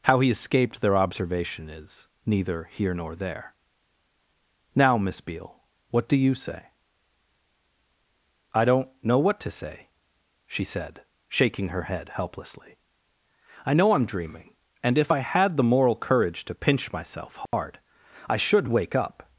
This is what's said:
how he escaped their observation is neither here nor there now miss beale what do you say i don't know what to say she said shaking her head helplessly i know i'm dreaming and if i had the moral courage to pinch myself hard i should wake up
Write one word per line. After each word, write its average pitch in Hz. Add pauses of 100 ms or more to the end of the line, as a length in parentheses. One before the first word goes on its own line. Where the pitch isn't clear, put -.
how 131
he 131
escaped 123
their 101
observation 87
is 78 (180)
neither 92
here 95
nor 82
there 92 (1200)
now 131
miss 98
beale 85 (280)
what 120
do 147
you 135
say - (1800)
i 113
don't 131 (140)
know 120
what 190
to -
say - (560)
she -
said 78 (220)
shaking 113
her 85
head 82
helplessly - (880)
i 143
know 190
i'm 135
dreaming 82 (260)
and 123
if 151
i 143
had 185
the 120
moral 127
courage 104
to -
pinch -
myself -
hard - (460)
i 113
should 147
wake 113
up - (100)